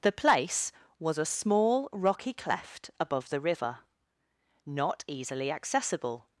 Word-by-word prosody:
The 205 Hz, -, +5 dB
Place 295 Hz, +8 st, +4 dB, 0.3 s
was 160 Hz, -2 st, -1 dB
a 155 Hz, -, +2 dB
small 220 Hz, -, +3 dB
rocky 195 Hz, +6 st, +1 dB
cleft -, -, -5 dB
above 130 Hz, -3 st, -1 dB
the 145 Hz, -, -1 dB
river, 140 Hz, -7 st, -1 dB, 0.9 s
not 145 Hz, -1 st, -2 dB
easily 135 Hz, -1 st, -4 dB
accessible.... 125 Hz, -, -2 dB
160 Hz, 120 wpm, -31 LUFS, 135-210 Hz, 0.9 s, The